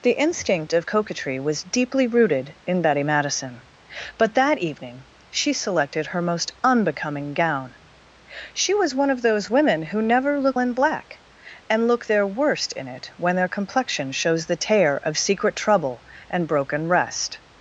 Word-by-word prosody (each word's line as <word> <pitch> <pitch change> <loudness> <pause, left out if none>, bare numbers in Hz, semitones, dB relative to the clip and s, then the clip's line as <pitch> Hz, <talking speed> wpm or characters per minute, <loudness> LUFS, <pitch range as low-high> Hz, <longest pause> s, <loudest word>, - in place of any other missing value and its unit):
The 245 -1 +3
instinct 210 - 0
of 170 0 +1
coquetry 180 -11 -2
was 150 +2 -3
deeply 250 +6 +1
rooted 220 - +2
in 180 0 0
Betty 145 -3 +2
Madison, 140 -4 -1 0.6
but 225 -2 +2
that 275 +3 +4
evening 130 -5 -8 0.3
she 290 - +1
selected 155 - -1
her 175 -2 -3
most 170 0 -2
unbecoming 150 - 0
gown. 140 -6 -1 0.8
She 375 - +1
was 365 -9 +1
one 280 0 +2
of 260 -2 -2
those 215 -4 +1
women 260 - +3
who 205 +7 -3
never 260 +6 +2
look 270 -2 +1
in 250 0 +1
black, 290 +5 -1 0.5
and 220 +1 +2
look 240 0 +1
their 205 -2 +3
worst 275 +9 0
in 130 - -10
it 125 0 -13
when 180 +1 +1
their 180 0 +2
complexion 200 - -3
shows 165 +2 0
the 175 - -1
tear 165 -5 +3
of 155 0 -3
secret 200 -1 +1
trouble 145 - +1 0.3
and 175 -3 -2
broken 150 +1 -1
rest. 180 -1 0
185 Hz, 165 wpm, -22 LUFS, 150-245 Hz, 0.8 s, that